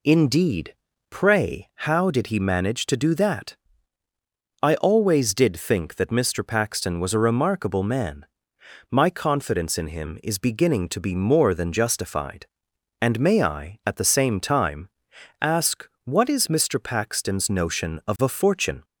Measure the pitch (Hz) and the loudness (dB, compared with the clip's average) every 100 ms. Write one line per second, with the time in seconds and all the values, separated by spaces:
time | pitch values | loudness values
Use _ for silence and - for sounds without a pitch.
0 | 143 165 147 139 180 90 - _ _ _ | 6 4 6 2 2 -2 -6 _ _ _
1 | _ - 190 208 101 67 - - 151 160 | _ 0 4 4 2 -6 -14 -10 -2 0
2 | 190 131 104 107 95 90 92 120 - 127 | 2 0 -2 -2 0 2 0 -4 -4 0
3 | 151 165 208 139 - - _ _ _ _ | 0 2 0 -2 -10 -20 _ _ _ _
4 | _ _ _ _ _ _ 147 156 185 220 | _ _ _ _ _ _ 0 2 4 4
5 | 196 151 113 - 123 85 - 104 80 - | 4 4 2 2 2 2 0 0 0 -4
6 | 92 117 127 - 98 113 107 - 95 85 | 0 0 0 -4 -2 -2 -2 -4 -4 -2
7 | 90 107 117 120 170 190 101 95 98 131 | 0 2 2 2 0 -2 -2 -2 -2 -2
8 | 92 71 - _ _ _ - - _ 123 | -4 -8 -20 _ _ _ -20 -20 _ 2
9 | 165 - 156 143 - 92 82 - 80 80 | 2 0 -2 -2 -2 -4 -2 -4 -4 -6
10 | 78 90 - 101 127 110 175 123 90 - | -8 -8 -8 -4 -4 0 0 2 -2 -4
11 | 95 90 101 156 123 85 87 85 117 - | -4 -2 2 4 4 2 -2 0 -2 -2
12 | 90 78 71 78 - _ _ _ _ _ | -4 -6 -6 -12 -20 _ _ _ _ _
13 | 117 113 156 220 95 73 78 107 - - | -2 2 2 4 2 -2 -10 -8 -8 -2
14 | 101 - 135 101 - 143 87 73 92 _ | 0 2 0 -2 0 0 0 -4 -14 _
15 | _ - - _ 151 165 156 - - _ | _ -20 -20 _ -2 0 -2 -4 -14 _
16 | - 156 254 285 - 156 - 127 - 117 | -2 2 2 0 0 0 0 -2 -2 -4
17 | 104 - - 98 - 95 85 - 82 80 | -2 -4 -2 -2 0 0 0 -2 -4 -6
18 | - 107 131 - 196 190 - 131 _ _ | -6 -2 -2 2 0 2 -4 -6 _ _